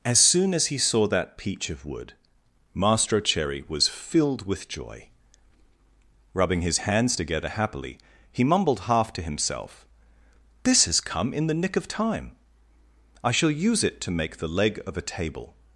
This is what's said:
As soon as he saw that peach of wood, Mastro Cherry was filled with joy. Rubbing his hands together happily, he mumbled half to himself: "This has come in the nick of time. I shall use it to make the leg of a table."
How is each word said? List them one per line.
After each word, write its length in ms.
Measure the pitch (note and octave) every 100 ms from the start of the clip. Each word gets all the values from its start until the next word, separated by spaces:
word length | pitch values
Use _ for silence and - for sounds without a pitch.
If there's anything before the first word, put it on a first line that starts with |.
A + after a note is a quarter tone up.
As 160 | B2 A#2+
soon 340 | - F3 F#3+
as 140 | E3+ -
he 100 | C#3
saw 280 | - A#2 G2+
that 300 | G2 - -
peach 320 | G2+ - -
of 160 | D#2
wood, 280 | D2 B1 A1+ - _ _ _ _ _
Mastro 460 | - G2+ A2 - G#2+
Cherry 440 | - - D2 C#2 C#2
was 200 | D2+ -
filled 600 | - - E3 D3 B2+ F#2+
with 200 | F#2 -
joy. 420 | - A#1 A1+ - _ _ _ _ _ _ _ _ _ _ _ _
Rubbing 280 | F#2+ F2+ F2+
his 180 | E2+ -
hands 360 | - G#2 B2
together 360 | - D#2 D#2 D2+
happily, 500 | - G#2+ C#2 C2 - _ _ _
he 120 | -
mumbled 380 | B2+ F#3 E3+ A#2+
half 300 | - A#2 A2
to 100 | -
himself: 640 | D#2+ D2 - B1+ G1+ - _ _ _ _ _ _ _ _
"This 220 | B3+ B3+
has 160 | - D#2
come 320 | - D#2+ F#2+
in 140 | - D#3+
the 80 |
nick 200 | D#3+ F#3
of 120 | F#3 -
time. 480 | - A3+ G3+ - - _ _ _ _ _ _ _ _
I 80 | A#2+
shall 200 | A#2+ E3
use 320 | D3+ G#3 A#3
it 160 | F#2+ -
to 100 | -
make 260 | E2+ D#2+ -
the 100 | D#2+
leg 340 | E2+ G#2+ G#2
of 120 | - D#2+
a 40 |
table." 560 | - - D#2+ B1+ A#1+ _ _